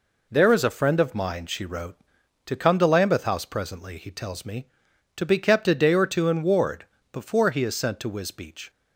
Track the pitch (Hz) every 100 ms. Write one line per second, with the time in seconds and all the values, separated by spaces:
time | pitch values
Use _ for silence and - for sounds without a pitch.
0 | _ _ _ 123 196 226 120 - 139 165
1 | 147 104 92 87 85 - 92 87 87 -
2 | _ _ _ _ - 131 165 180 175 160
3 | 202 156 117 90 - 113 90 87 92 82
4 | 101 - 107 87 104 113 135 _ _ _
5 | _ - 165 190 208 214 190 147 151 180
6 | 185 180 165 165 160 196 90 - - _
7 | _ 143 - 220 208 135 117 - 123 101
8 | 117 101 92 - 80 - - _ _